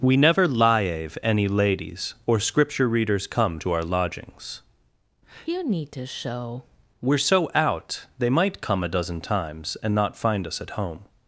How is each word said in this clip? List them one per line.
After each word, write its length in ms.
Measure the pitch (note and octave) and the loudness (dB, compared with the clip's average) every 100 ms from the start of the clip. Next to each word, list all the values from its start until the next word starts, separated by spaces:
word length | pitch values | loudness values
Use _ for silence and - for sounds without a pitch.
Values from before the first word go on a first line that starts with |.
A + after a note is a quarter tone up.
We 160 | B2+ C3 | 4 6
never 300 | D3 E3+ F3+ | 6 4 2
liave 680 | A#2+ A2+ A2+ F#2+ E2 D#2 - | 4 4 4 2 -2 -6 -4
any 260 | A2+ G#2+ G2+ | 0 2 2
ladies 680 | G2+ G2+ F#2 F2 F#2 - - | 2 2 2 -4 -8 -10 -6
or 140 | - A2+ | 0 0
Scripture 500 | - D3+ D3 - B2+ | 2 2 0 2 0
readers 380 | A2+ G#2+ G2+ - | 2 2 0 0
come 320 | - G#2 D#2+ | 0 0 0
to 160 | F2+ | -2
our 100 | E2 | -2
lodgings; 760 | E2 F2+ F2+ - - - - - _ _ _ _ _ _ _ - | 0 0 0 -4 -16 -18 -16 -16 _ _ _ _ _ _ _ -12
you 160 | - F4 | -6 -4
need 300 | E4 F3 C#3 | -2 -2 -4
to 140 | C#3 | -8
show, 580 | B2+ - C3 B2 A#2+ B2 - _ _ _ | -10 -8 -6 -6 -6 -10 -14 _ _ _
we're 160 | B2 C#3+ | 0 2
so 340 | - F#3+ E3 | 2 2 2
out, 520 | D3+ D3+ E2+ - - - - | 0 2 -2 -6 -14 -14 -2
they 120 | A#2+ | 2
might 320 | C#3+ G3 - | 2 2 -2
come 200 | - G2 | -2 0
a 60 | F2 | 0
dozen 320 | F2+ E2 E2+ | -2 -2 -6
times 560 | - G2+ D#2+ D#2 D#2 - | -2 -2 -2 -8 -10 -6
and 100 | A2 | 0
not 220 | G#2 G2+ | 2 0
find 320 | - A2+ G#2 E2 | 0 -2 -2 -4
us 140 | - | -8
at 100 | F2 | -8
home. 320 | - F#2+ D#2+ - _ | -4 -4 -6 -16 _